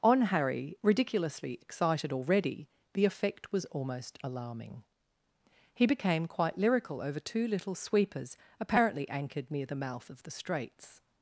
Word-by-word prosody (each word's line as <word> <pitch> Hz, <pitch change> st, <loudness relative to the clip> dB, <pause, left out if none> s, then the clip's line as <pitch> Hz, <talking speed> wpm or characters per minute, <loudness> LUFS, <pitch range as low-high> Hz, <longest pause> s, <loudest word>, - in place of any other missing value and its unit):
On 245 Hz, +4 st, +8 dB
Harry, 155 Hz, -, 0 dB
ridiculously 210 Hz, -, +2 dB
excited 160 Hz, -3 st, 0 dB
already, 155 Hz, +3 st, +1 dB, 0.3 s
the 200 Hz, -1 st, +5 dB
effect 200 Hz, +1 st, -2 dB
was 195 Hz, -3 st, 0 dB
almost 130 Hz, -4 st, -6 dB
alarming. 120 Hz, -3 st, -9 dB, 0.9 s
He 245 Hz, 0 st, +6 dB
became 180 Hz, -, +2 dB
quite 165 Hz, 0 st, -1 dB
lyrical 210 Hz, -, +2 dB
over 145 Hz, +2 st, -4 dB
two 225 Hz, +8 st, -2 dB
little 195 Hz, -2 st, -2 dB
sweepers 205 Hz, +2 st, 0 dB, 0.2 s
apparently 220 Hz, -, +3 dB
anchored 140 Hz, -1 st, -5 dB
near 140 Hz, -2 st, -3 dB
the 145 Hz, -, -6 dB
mouth 130 Hz, -3 st, -6 dB
of 130 Hz, -2 st, -16 dB
the -, -, -14 dB
Straits. -, -, -6 dB
165 Hz, 140 wpm, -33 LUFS, 135-205 Hz, 0.9 s, On